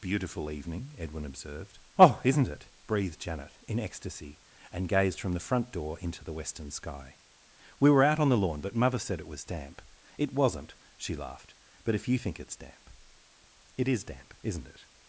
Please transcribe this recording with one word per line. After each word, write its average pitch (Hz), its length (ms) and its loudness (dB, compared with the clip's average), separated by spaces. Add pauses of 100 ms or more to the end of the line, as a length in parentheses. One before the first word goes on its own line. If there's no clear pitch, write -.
"Beautiful 90 480 -2
evening," 85 480 -8
Edwin 78 280 -6
observed. 73 520 -12 (220)
"Oh! 156 240 12
Isn't 135 240 4
it!" 73 220 -10 (180)
breathed 98 320 -2
Janet, 80 480 -8
in 107 120 -4
ecstasy, 78 600 -10 (320)
and 90 180 -4
gazed 98 320 2
from 92 120 -2
the 87 140 -4
front 123 240 0
door 78 280 -6
into 85 240 -6
the 80 100 -8
western 78 380 -8
sky. 71 460 -12 (640)
"We 147 120 8
were 135 120 8
out 151 160 4
on 147 100 4
the 127 80 6
lawn, 82 260 2
but 98 140 -6
mother 120 240 2
said 85 200 -4
it 80 80 -12
was 78 160 -10
damp. 78 380 -8 (360)
It 147 160 -2
wasn't," 110 420 0 (200)
she - 200 -6
laughed. 67 380 -12 (300)
"But 107 120 0
if 101 120 -4
you 123 100 2
think - 220 -4
it's - 160 -12
damp, - 340 -20 (840)
it 127 140 0
is 113 160 0
damp, - 360 -14
isn't 85 260 -4
it? - 180 -20 (220)